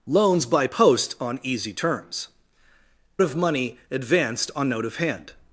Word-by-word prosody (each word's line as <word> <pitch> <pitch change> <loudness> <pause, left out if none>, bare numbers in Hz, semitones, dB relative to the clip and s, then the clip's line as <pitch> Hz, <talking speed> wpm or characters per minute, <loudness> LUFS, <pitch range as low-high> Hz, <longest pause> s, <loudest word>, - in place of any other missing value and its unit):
Loans 190 -4 +4
by 160 -6 +3
post 230 - +4
on 125 +1 -5
easy 115 -5 -3
terms. - - -4 0.9
Of 180 -4 +1
money 145 -9 -1
advanced 130 -2 +1
on 140 -2 -1
note 115 -2 -2
of 115 - -7
hand. 165 -3 -4
135 Hz, 140 wpm, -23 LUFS, 120-170 Hz, 0.9 s, Loans